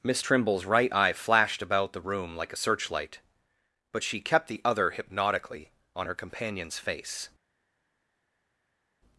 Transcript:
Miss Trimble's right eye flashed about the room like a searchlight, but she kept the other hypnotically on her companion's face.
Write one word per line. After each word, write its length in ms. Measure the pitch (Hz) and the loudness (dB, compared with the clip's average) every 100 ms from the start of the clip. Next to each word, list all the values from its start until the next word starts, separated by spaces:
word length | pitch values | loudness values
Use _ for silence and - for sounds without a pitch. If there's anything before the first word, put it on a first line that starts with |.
Miss 200 | 120 127 | 0 -2
Trimble's 440 | - 135 107 95 | 4 4 4 0
right 280 | 92 113 123 | 4 4 4
eye 180 | 98 95 | 4 4
flashed 500 | - - 110 107 - | 2 4 6 6 0
about 300 | 92 98 98 | 0 0 0
the 80 | 95 | -4
room 380 | 87 98 85 82 | -4 -4 -4 -6
like 160 | 82 | -8
a 60 | - | -4
searchlight, 640 | - 107 - 76 73 - _ _ _ _ _ _ _ | 0 0 -2 -6 -6 -14 _ _ _ _ _ _ _
but 120 | 110 | -6
she 180 | - 107 | -6 -6
kept 260 | - 156 - | 2 2 2
the 140 | 107 | -4
other 280 | 117 107 90 | -2 2 0
hypnotically 800 | - - 95 101 98 - 78 78 _ _ | -2 -6 0 0 0 -4 -16 -16 _ _
on 120 | 92 | -8
her 100 | 92 | -6
companion's 640 | 90 92 - 110 98 82 - | -6 -10 -8 -6 -6 -8 -8
face. 520 | - 82 - - - _ _ _ _ _ _ _ _ _ _ _ _ _ _ _ _ _ _ | -6 -6 -8 -12 -12 _ _ _ _ _ _ _ _ _ _ _ _ _ _ _ _ _ _